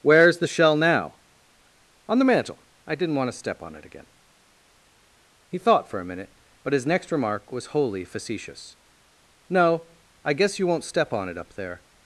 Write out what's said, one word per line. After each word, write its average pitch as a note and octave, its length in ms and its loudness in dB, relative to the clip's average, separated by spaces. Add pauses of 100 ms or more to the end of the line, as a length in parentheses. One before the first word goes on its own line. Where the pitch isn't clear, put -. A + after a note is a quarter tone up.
"Where's E3 380 8
the E3 80 -2
shell D#3 280 4
now?" D3+ 400 0 (920)
"On A#3+ 120 0
the C4+ 60 2
mantel. A3 340 0 (280)
I D#3 80 -6
didn't D#3+ 200 -4
want C3 140 0
to A2+ 80 -10
step - 240 -8
on E2 140 -14
it D2+ 100 -20
again." - 220 -20 (1400)
He F3+ 100 -10
thought F#3+ 320 2
for G2+ 100 -6
a F2+ 60 -8
minute, F2+ 280 -12 (300)
but C3+ 100 -2
his C3 120 -2
next F3 260 -2
remark A2 400 -4
was B2+ 160 -10
wholly G#2+ 380 -2
facetious. - 720 -12 (720)
"No. E3+ 380 2 (360)
I D3 100 0
guess G3 260 0
you F#3+ 80 0
won't E3 160 -2
step - 300 -4
on G2 160 -4
it E2+ 80 -10
up E2+ 160 -14
there. F2+ 280 -12 (240)